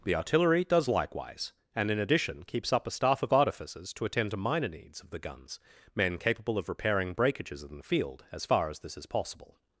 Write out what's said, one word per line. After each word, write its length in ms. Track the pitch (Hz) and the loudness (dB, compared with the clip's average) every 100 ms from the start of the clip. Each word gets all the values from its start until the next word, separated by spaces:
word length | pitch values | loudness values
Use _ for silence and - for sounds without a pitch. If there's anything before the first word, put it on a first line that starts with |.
The 120 | 101 | 2
artillery 480 | 82 - 156 175 165 | 0 2 4 4 4
does 240 | 180 170 135 | 4 4 4
likewise, 640 | 98 76 73 67 - - _ _ | 0 0 -6 -10 -10 -12 _ _
and 160 | 117 104 | -2 0
in 80 | 107 | 0
addition 440 | 101 160 - 71 | 2 2 2 -8
keeps 300 | 87 120 - | -6 -6 0
up 140 | 127 - | 0 0
a 40 | |
staff 320 | - 131 135 | 0 2 2
of 80 | 123 | 4
artificers 640 | 131 127 - - - 92 | 4 4 0 -10 -10 -12
to 120 | - | -4
attend 260 | 110 123 107 | -2 0 -2
to 60 | 98 | -2
minor 300 | 104 165 117 | -2 -2 -2
needs 340 | 78 - - | -6 -14 -18
of 100 | - | -10
the 80 | 82 | -10
guns 400 | 80 65 65 - _ - - | -8 -12 -14 -18 _ -20 -10
men 220 | - 92 87 | 0 0 2
capable 400 | 113 117 113 107 | 0 0 0 -2
of 100 | 92 | -2
repairing 460 | 85 107 98 92 | -2 0 0 0
breakages 500 | 87 127 - - 71 | 2 0 0 -10 -10
in 140 | 71 73 | -12 -14
the 60 | |
field, 420 | - 170 76 67 - | -2 -2 -2 -8 -14
as 140 | - | -12
far 240 | - 110 78 | 2 2 2
as 100 | 76 | -6
this 180 | 82 - | -12 -14
is 80 | |
possible. 520 | - 110 - - - _ _ _ | -4 -4 -4 -12 -18 _ _ _